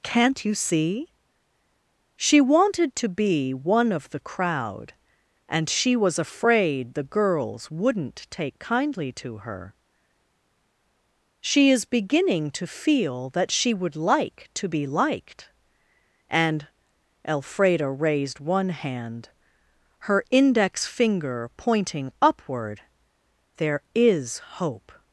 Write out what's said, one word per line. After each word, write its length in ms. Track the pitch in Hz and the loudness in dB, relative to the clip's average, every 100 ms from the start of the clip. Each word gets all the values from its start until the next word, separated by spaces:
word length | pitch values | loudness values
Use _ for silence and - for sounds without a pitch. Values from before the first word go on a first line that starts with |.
Can't 400 | - 233 240 269 | 0 2 2 0
you 120 | 208 | -4
see? 520 | 208 - 160 160 214 330 _ _ _ _ _ _ _ _ _ _ | -4 0 0 0 -4 -8 _ _ _ _ _ _ _ _ _ _
She 260 | _ - 294 | _ 4 6
wanted 540 | 262 311 403 381 330 - | 6 6 4 2 -2 -2
to 120 | 226 | -4
be 440 | 175 208 160 131 | 0 0 2 0
one 380 | 131 151 220 233 | -4 0 2 2
of 180 | 165 - | -2 -6
the 100 | - | -12
crowd 720 | - - 180 151 113 101 113 _ _ _ _ _ _ | -10 -4 -2 -2 -4 -8 -14 _ _ _ _ _ _
and 220 | 160 160 | -4 -2
she 280 | - 254 247 | -2 0 2
was 200 | 196 165 | 2 0
afraid 760 | - - 233 233 175 135 123 | -6 -2 2 4 2 -2 -6
the 100 | 139 | -8
girls 680 | 139 214 202 165 110 110 - | -4 0 0 0 -2 -8 -12
wouldn't 560 | 156 233 214 127 - - | -2 -2 0 -6 -10 -16
take 280 | - 151 _ | -8 -8 _
kindly 540 | - 240 294 240 139 | -4 -2 -2 -4 -8
to 280 | - 127 107 | -8 -12 -10
her. 360 | 113 95 90 _ _ _ _ _ _ _ _ _ _ _ _ _ _ _ _ _ | -10 -10 -12 _ _ _ _ _ _ _ _ _ _ _ _ _ _ _ _ _
She 280 | - 285 277 | 0 4 6
is 140 | 254 | 4
beginning 680 | - 240 190 320 381 180 151 | 2 -4 0 0 2 0 -2
to 140 | - | -6
feel 640 | 180 - - 285 160 123 131 | -10 -4 0 2 0 -4 -4
that 200 | 175 185 | -4 -2
she 220 | - 247 | 0 0
would 240 | 208 175 151 | 0 -4 -4
like 520 | 170 285 208 - - | 0 0 0 -8 -14
to 160 | - 196 | -8 -4
be 180 | 156 | -2
liked, 640 | 143 151 294 - _ - - _ _ _ _ _ _ _ _ | -2 0 0 -2 _ -20 -20 _ _ _ _ _ _ _ _
and," 380 | 165 160 156 147 _ _ _ _ _ - | 0 2 0 -6 _ _ _ _ _ -4
Elfreda 600 | 151 135 - 190 170 143 | -4 -4 2 4 4 0
raised 520 | 135 156 147 139 - | 0 0 0 -2 -6
one 280 | 143 190 190 | -2 0 0
hand, 640 | 156 143 123 117 117 - _ _ _ _ _ _ _ | -4 -6 -6 -8 -12 -14 _ _ _ _ _ _ _
her 220 | - 196 - | 0 0 4
index 560 | 254 277 226 190 - | 4 6 4 2 -2
finger 640 | - - 226 196 147 120 120 - | -10 0 0 2 -2 -6 -8 -6
pointing 560 | - 220 185 151 135 _ | 0 0 0 -6 -8 _
upward, 640 | 302 - - 127 110 104 _ _ _ _ _ _ _ - | 2 2 -8 -6 -6 -8 _ _ _ _ _ _ _ -4
"'There 240 | 156 147 _ | -2 -2 _
is 440 | 226 240 175 120 - | 4 6 4 -2 -10
hope.'" 540 | - - 170 110 - - _ | -14 -4 -4 -4 -16 -20 _